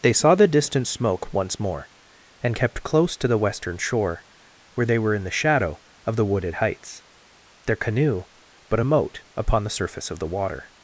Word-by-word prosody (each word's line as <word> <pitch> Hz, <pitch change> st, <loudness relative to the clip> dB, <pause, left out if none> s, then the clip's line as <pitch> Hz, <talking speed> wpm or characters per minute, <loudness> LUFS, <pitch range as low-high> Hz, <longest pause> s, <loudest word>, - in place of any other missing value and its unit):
They 120 Hz, -, +6 dB
saw 155 Hz, +9 st, +7 dB
the 210 Hz, +1 st, +8 dB
distant 145 Hz, -, +2 dB
smoke 115 Hz, -7 st, -1 dB
once 95 Hz, -2 st, -2 dB
more, -, -, -5 dB, 0.5 s
and 120 Hz, -2 st, -1 dB
kept 120 Hz, +1 st, -1 dB
close 160 Hz, +2 st, +2 dB
to 130 Hz, -, 0 dB
the 115 Hz, -2 st, +3 dB
western 95 Hz, -4 st, -2 dB
shore 100 Hz, -8 st, -1 dB, 0.5 s
where 120 Hz, -1 st, 0 dB
they 115 Hz, -1 st, +3 dB
were 110 Hz, -1 st, +1 dB
in 100 Hz, -2 st, -3 dB
the 90 Hz, -, -7 dB
shadow 145 Hz, -, +2 dB, 0.2 s
of 115 Hz, -, -2 dB
the 110 Hz, -, +3 dB
wooded 95 Hz, -4 st, -2 dB
heights, -, -, -3 dB, 0.6 s
their -, -, +1 dB
canoe 120 Hz, -4 st, 0 dB, 0.4 s
but 110 Hz, +1 st, +1 dB
a -, -, +3 dB
mote 145 Hz, +4 st, +1 dB
upon 115 Hz, -2 st, 0 dB
the 105 Hz, -, -5 dB
surface -, -, -4 dB
of -, -, -8 dB
the -, -, -4 dB
water. 95 Hz, +2 st, -5 dB
115 Hz, 195 wpm, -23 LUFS, 100-135 Hz, 0.6 s, the